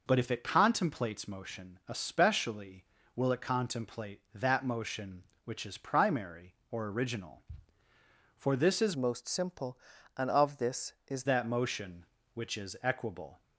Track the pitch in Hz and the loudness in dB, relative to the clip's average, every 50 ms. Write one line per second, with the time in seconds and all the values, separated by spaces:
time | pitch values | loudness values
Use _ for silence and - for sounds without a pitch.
0 | _ - 131 127 120 - 123 - - - - 165 196 233 220 - 190 160 - - | _ 4 4 4 4 2 -2 -2 -2 2 4 6 6 6 4 2 0 -2 0 -2
1 | 127 110 107 - - - 101 95 95 - - - 92 92 90 - _ - 117 - | -4 -4 -4 -6 -8 -8 -8 -8 -10 -10 -12 -12 -12 -14 -18 -18 _ -10 -8 -6
2 | - - - - 170 208 208 - - 120 107 104 101 98 95 92 _ _ _ _ | -6 -2 4 6 6 6 6 2 -2 -4 -6 -6 -10 -14 -16 -18 _ _ _ _
3 | _ _ _ 127 127 127 123 120 - - 131 127 123 120 - 120 117 - - - | _ _ _ 0 2 2 2 0 0 0 0 2 2 0 -4 -6 -6 -6 -8 -10
4 | 110 101 101 - _ _ - 104 127 127 131 127 135 127 120 117 110 - - - | -10 -10 -12 -16 _ _ -8 0 2 4 4 4 2 0 -2 -2 -4 -4 -6 -8
5 | 104 98 92 90 95 _ _ _ _ - 113 - - 104 - - - - - 147 | -8 -10 -12 -14 -16 _ _ _ _ -10 -8 -8 -8 -10 -10 -12 -8 2 4 4
6 | 190 214 165 120 98 87 82 85 87 92 _ _ _ _ - 117 110 104 98 117 | 4 4 2 0 -2 -6 -12 -14 -16 -20 _ _ _ _ -4 -4 -4 -2 0 0
7 | 131 123 123 107 90 76 58 - _ - - - - _ _ _ _ _ _ _ | 0 0 -2 -6 -6 -10 -16 -20 _ -14 -14 -14 -14 _ _ _ _ _ _ _
8 | _ _ _ _ _ _ _ _ - 139 139 123 147 185 190 - 226 208 170 135 | _ _ _ _ _ _ _ _ 2 2 4 6 4 4 4 4 2 2 2 2
9 | 123 123 120 - _ - - - 180 180 _ - 139 127 127 _ - - - - | 0 0 0 -2 _ -6 -2 -2 -2 -4 _ -6 -6 -6 -6 _ -20 -20 -20 -20
10 | - - _ - 131 127 - 143 147 143 143 - 123 120 131 - - - _ _ | -20 -14 _ -2 0 4 6 6 6 4 4 0 0 0 0 -2 -10 -10 _ _
11 | _ _ 139 131 - 139 131 123 117 117 120 120 127 123 - - 101 92 87 87 | _ _ -6 -2 2 2 2 2 2 0 0 0 0 0 -2 -6 -8 -10 -12 -16
12 | 87 _ _ _ _ _ _ 120 117 - - 110 101 95 - - - 127 131 - | -18 _ _ _ _ _ _ -8 -6 -6 -6 -8 -8 -10 -10 -2 -2 -2 -2 0
13 | - 110 87 85 80 69 - _ _ _ _ | -4 -6 -6 -8 -12 -14 -14 _ _ _ _